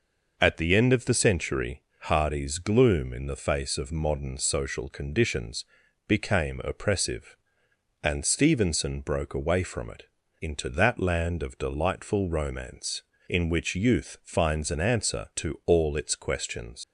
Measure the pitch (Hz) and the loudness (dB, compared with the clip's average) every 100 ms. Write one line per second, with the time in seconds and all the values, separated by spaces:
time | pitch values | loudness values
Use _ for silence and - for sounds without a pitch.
0 | _ _ _ _ 90 - 82 98 127 127 | _ _ _ _ 2 4 4 6 6 4
1 | - 117 120 87 - 67 60 - _ _ | 2 4 4 2 0 -2 -4 -8 _ _
2 | - 78 76 73 69 71 - 110 127 82 | 0 2 2 0 -4 -6 2 6 6 4
3 | 64 62 69 67 - 73 65 - 67 80 | 0 -6 -6 -4 -2 -2 -2 -6 -4 -2
4 | 78 71 67 67 - 73 69 - 65 - | 0 -2 -4 -4 -2 -2 -2 -6 -8 -8
5 | 71 76 113 69 57 - - _ _ _ | -4 0 0 0 -6 -12 -14 _ _ _
6 | - 104 - 98 71 65 67 - - 98 | 0 0 2 0 0 -4 -8 -4 -2 0
7 | - 58 - _ _ _ _ _ _ _ | -2 -6 -12 _ _ _ _ _ _ _
8 | 80 71 73 - 156 139 92 73 73 69 | -2 -2 -2 2 4 4 2 0 -4 -6
9 | 71 71 73 71 76 92 90 - 57 50 | -2 -4 -2 -4 0 0 0 -6 -10 -14
10 | - _ _ _ 80 71 67 69 113 - | -20 _ _ _ -8 -6 -6 2 2 2
11 | 90 85 85 85 67 - 67 69 85 - | 0 2 0 -2 -4 -4 -4 0 -2 -2
12 | - 104 92 80 71 64 65 67 - - | -2 0 0 0 -2 -6 -10 -10 -10 -10
13 | _ _ _ 90 82 82 - 90 117 92 | _ _ _ 0 2 0 0 0 2 2
14 | - - - - 80 78 73 73 98 120 | 0 -18 -4 0 2 0 -2 -2 0 0
15 | - 57 52 - 82 67 - 85 78 73 | -2 -4 -8 -6 -6 -4 4 4 4 -2
16 | - - - 65 - - 58 64 - | -4 -6 -2 -4 -4 -8 -10 -14 -16